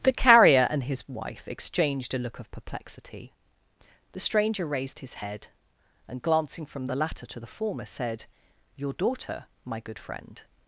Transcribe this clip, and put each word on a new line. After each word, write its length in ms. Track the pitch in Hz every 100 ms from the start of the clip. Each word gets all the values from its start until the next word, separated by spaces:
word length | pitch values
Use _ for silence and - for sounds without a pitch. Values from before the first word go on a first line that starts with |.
The 100 | 262
Carrier 540 | - 254 233 190 131 127
and 140 | 147
his 220 | 123 135 -
wife 360 | 117 120 -
exchanged 680 | - - - - 151 139 123
a 40 | 131
look 200 | 120 -
of 100 | 113
perplexity. 840 | - - - - - - 98 123 _ _ _ _ _ _ _ _
The 60 | -
Stranger 460 | - 220 214 214
raised 320 | 156 139 135 -
his 240 | 127 -
head; 300 | 104 104 - _ _ _ _ _ -
and 160 | 127
glancing 420 | 160 160 156 -
from 200 | 156 135
the 100 | 131
latter 320 | 131 156 - -
to 120 | 120
the 120 | 113
former, 320 | - 220 143
said: 420 | 104 - 123 117 - _ _ _ _ -
"Your 160 | 139
daughter, 540 | 131 202 262 - 123 - _
my 160 | 127 113
good 180 | 113 110
friend?" 420 | - - - 110 - _